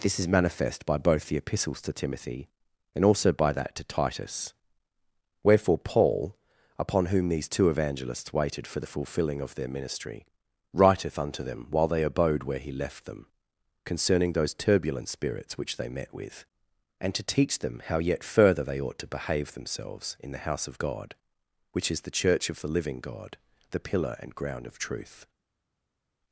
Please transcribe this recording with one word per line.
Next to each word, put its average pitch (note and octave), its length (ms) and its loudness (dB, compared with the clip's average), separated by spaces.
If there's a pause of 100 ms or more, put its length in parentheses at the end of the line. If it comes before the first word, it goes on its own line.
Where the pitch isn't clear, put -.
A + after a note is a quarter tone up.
This - 180 2
is F#2 80 0
manifest F2 560 2
by D2+ 140 0
both D#2 300 4
the D#2 100 -2
epistles C#2+ 440 -2
to D#2 120 -6
Timothy, C2 560 -6 (460)
and F2+ 100 4
also G2+ 260 6
by D2+ 220 2
that C2+ 220 -4
to - 80 -8
Titus: - 720 -4 (880)
wherefore G2+ 340 6
Paul, D2+ 580 2 (440)
upon F#2 280 2
whom F2+ 220 2
these D#2+ 180 0
two F#2+ 220 4
evangelists C#2 640 -2
waited D2 320 -2
for - 140 -8
the D#2 140 -10
fulfilling D2 480 -2
of C2+ 120 -8
their C2+ 140 -6
ministry, B1+ 580 -8 (480)
writeth F#2 460 4
unto D2 240 -4
them A#1+ 260 -8
while D#2+ 180 4
they D#2+ 140 0
abode D#2 400 2
where C2+ 220 -4
he C#2+ 80 -8
left C#2 340 -8
them, G#1 220 -14 (580)
concerning F2+ 480 2
those D#2 220 0
turbulent D2+ 520 2
spirits - 480 -6
which - 220 -6
they B1 120 -6
met B1+ 220 -8
with, G1+ 340 -12 (540)
and F#2+ 140 -2
to - 80 -4
teach - 380 0
them A#1+ 260 -6
how E2+ 140 0
yet E2+ 240 0
further F#2+ 400 6
they C#2 180 -4
ought C2 160 -6
to - 180 -10
behave D2 380 -4
themselves G1+ 680 -10
in C#2 120 -12
the C2+ 180 -8
house D2 180 -4
of C2 120 -14
God, A1 360 -6 (600)
which - 180 -2
is D#2+ 100 -2
the - 140 -12
church F2+ 340 2
of D#2+ 120 -8
the D#2 100 -4
living D2+ 300 -2
God, A1 340 -12 (360)
the F2+ 100 -4
pillar D2 400 -2
and - 120 -14
ground C2 320 -6
of - 120 -14
truth. - 480 -10 (1080)